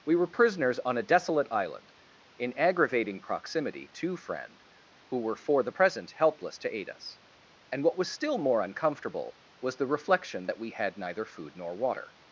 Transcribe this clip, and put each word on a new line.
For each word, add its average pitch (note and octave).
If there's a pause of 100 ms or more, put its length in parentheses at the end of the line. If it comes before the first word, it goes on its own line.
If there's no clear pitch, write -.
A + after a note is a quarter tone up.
We D#3+
were F3
prisoners F3
on B2+
a A2+
desolate E3
island, F2 (460)
in B2
aggravating B2+
proximity F#2
to F3
friend - (420)
who B2+
were A2
for C#3+
the A#2
present E3+
helpless D3+
to -
aid G2+
us; - (520)
and C#3
what E3
was F3+
still D4
more C3
uncomfortable F#2+ (240)
was B2+
the C#3
reflection C#3+
that F#2
we A2+
had G2
neither F2
food D2+
nor F2
water. A2+ (140)